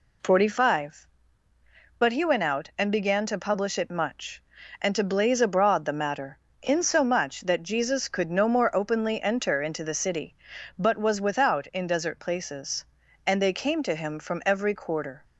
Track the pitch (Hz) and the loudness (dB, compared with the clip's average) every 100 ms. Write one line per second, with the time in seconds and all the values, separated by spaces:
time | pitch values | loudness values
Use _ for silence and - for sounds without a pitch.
0 | _ _ - 185 208 208 254 165 147 - | _ _ 2 4 4 4 2 2 -2 -14
1 | _ _ _ _ _ _ _ - - _ | _ _ _ _ _ _ _ -20 -20 _
2 | 233 240 339 254 160 139 - - 202 214 | 2 2 2 2 2 -2 -4 -2 0 2
3 | 196 202 214 196 202 202 196 208 175 175 | 2 0 0 -4 -2 -2 0 -2 -4 -2
4 | 151 - - - _ - - - 202 202 | -4 -4 -16 -16 _ -20 -20 -4 -2 0
5 | 196 190 220 254 226 180 202 180 151 147 | 0 2 2 4 2 4 4 4 0 -2
6 | 151 143 139 - _ _ - 311 349 330 | -2 -4 -8 -16 _ _ 0 0 2 2
7 | 254 240 139 - 180 175 165 226 240 269 | 4 2 0 -4 0 0 0 -2 0 -2
8 | - - 170 175 220 240 240 185 202 226 | -2 -4 0 2 2 4 2 0 0 -2
9 | 220 220 202 240 196 143 151 156 156 151 | 0 -2 -2 -2 0 -2 -2 -6 -6 -4
10 | 190 165 - _ - - - - 202 214 | -4 -4 -8 _ -20 -16 -16 0 0 2
11 | 214 208 202 196 269 151 - 185 180 170 | 0 0 -2 2 2 2 -4 -6 -2 -2
12 | 165 - - 175 - 139 135 - - _ | -2 -6 -6 -6 -6 -12 -8 -10 -10 _
13 | _ _ - 196 196 185 277 320 269 160 | _ _ -2 2 2 0 -2 -2 -2 -4
14 | 156 151 - 175 196 196 208 202 - 156 | -4 -8 -6 -2 0 2 0 -4 -4 -4
15 | 135 131 _ | -4 -12 _